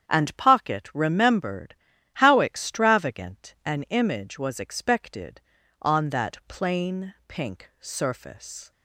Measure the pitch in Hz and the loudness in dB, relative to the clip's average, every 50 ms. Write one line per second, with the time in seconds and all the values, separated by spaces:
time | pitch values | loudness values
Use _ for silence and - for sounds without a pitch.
0 | _ - - 160 151 - - - - 262 262 240 _ - 104 98 _ - _ 143 | _ 0 0 2 2 0 -4 2 6 6 6 6 _ -6 -6 -6 _ -10 _ -2
1 | 156 156 165 185 226 247 240 202 - 104 98 92 - - - _ _ _ _ _ | -2 0 2 4 4 4 4 2 -2 -4 -8 -10 -12 -14 -20 _ _ _ _ _
2 | _ _ _ - 262 277 285 240 156 - - - - - - - 226 220 220 214 | _ _ _ 4 6 6 8 6 4 0 -2 -8 -10 -8 -2 2 4 4 4 4
3 | 170 135 - - 92 87 98 _ - - _ _ _ 147 151 143 139 _ - 240 | 2 -4 -6 -6 -12 -12 -12 _ -20 -20 _ _ _ -4 -4 -4 -4 _ -2 0
4 | 240 202 131 101 98 - - - 135 135 123 - 98 - - - - - 240 233 | 0 0 -2 -4 -8 -12 -8 -6 -6 -6 -4 -6 -10 -10 -10 -6 0 0 0 0
5 | - - - 104 87 69 - - _ _ _ _ _ _ _ _ - 143 156 156 | -2 -12 -12 -12 -12 -12 -14 -20 _ _ _ _ _ _ _ _ 0 2 2 2
6 | 156 147 135 127 113 - - - _ _ - - 196 180 180 180 180 185 185 185 | 0 0 -2 -2 -2 -4 -6 -14 _ _ -8 -6 -4 -2 -2 -2 -4 -4 -6 -6
7 | 190 190 - _ _ _ - - 147 107 87 _ - _ _ _ - - - - | -8 -10 -14 _ _ _ -8 -8 -8 -8 -8 _ -18 _ _ _ -16 -12 -6 -4
8 | 151 131 123 - - - - 110 - - - - - - _ _ | -4 -4 -4 -6 -12 -18 -18 -16 -18 -18 -16 -18 -18 -20 _ _